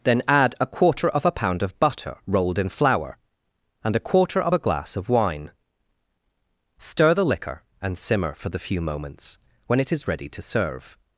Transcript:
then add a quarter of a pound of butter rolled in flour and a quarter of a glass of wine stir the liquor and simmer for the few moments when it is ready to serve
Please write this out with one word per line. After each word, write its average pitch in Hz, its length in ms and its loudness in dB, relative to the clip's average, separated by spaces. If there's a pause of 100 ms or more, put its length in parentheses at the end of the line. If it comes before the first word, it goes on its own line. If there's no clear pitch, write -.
then 123 240 4
add 139 320 4
a 131 60 2
quarter 165 440 2
of - 160 -2
a 180 60 4
pound 92 300 -2
of 95 180 -6
butter - 460 0
rolled 92 320 2
in 95 120 0
flour 92 480 0 (680)
and 107 120 -2
a 110 40 2
quarter 185 420 2
of 175 140 0
a 175 60 0
glass - 380 -2
of 92 120 -6
wine 90 420 0 (1300)
stir 160 380 2
the 190 100 2
liquor 87 380 -4 (180)
and 95 160 -4
simmer 90 380 0
for - 140 -8
the 85 100 -6
few 90 220 -4
moments 73 580 -6 (280)
when 123 120 2
it 135 120 -2
is - 160 -2
ready 76 220 -4
to - 120 -10
serve 76 580 -4 (180)